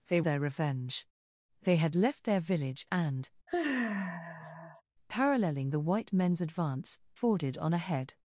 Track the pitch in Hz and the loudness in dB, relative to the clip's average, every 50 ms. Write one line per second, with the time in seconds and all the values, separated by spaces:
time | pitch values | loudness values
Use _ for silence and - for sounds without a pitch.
0 | _ - 180 175 156 165 143 143 143 143 139 - 160 147 135 127 127 127 - - | _ 0 0 2 2 2 0 0 0 -2 -2 -2 -2 0 0 -2 -4 -6 -6 -8
1 | - _ _ _ _ _ _ _ _ _ _ _ - 185 180 160 165 160 147 175 | -8 _ _ _ _ _ _ _ _ _ _ _ 2 2 4 4 4 2 4 4
2 | 202 262 294 - - 233 202 185 165 165 190 160 139 131 131 - - _ 190 180 | 2 2 0 -2 -2 0 0 0 2 0 0 0 0 -2 -4 -6 -6 _ -2 0
3 | 170 147 135 131 127 - _ - _ - - 349 320 294 269 254 233 220 208 196 | 0 0 -2 -2 -6 -8 _ -20 _ -6 -4 -2 0 0 0 0 -2 -2 -2 -4
4 | 190 180 170 170 170 - - - - - - - - - - - _ _ _ _ | -4 -6 -8 -10 -12 -12 -14 -14 -16 -16 -16 -16 -18 -18 -20 -20 _ _ _ _
5 | _ _ - 220 269 285 277 247 208 165 143 139 135 135 151 151 151 160 185 220 | _ _ -2 0 2 2 4 4 2 2 0 0 -2 0 0 0 2 2 0 0
6 | 220 - 196 185 180 180 180 165 180 160 - - 170 147 131 170 170 - - - | 0 2 2 4 4 4 2 2 -2 -4 -2 -2 -2 0 -2 -4 -6 -8 -10 -12
7 | - - - - - 233 214 170 151 135 131 - 160 160 175 175 165 180 165 131 | -14 -20 -8 -2 2 2 2 2 0 -2 -2 0 0 2 2 0 0 0 -2 -2
8 | 131 - - _ _ _ _ | -2 -6 -10 _ _ _ _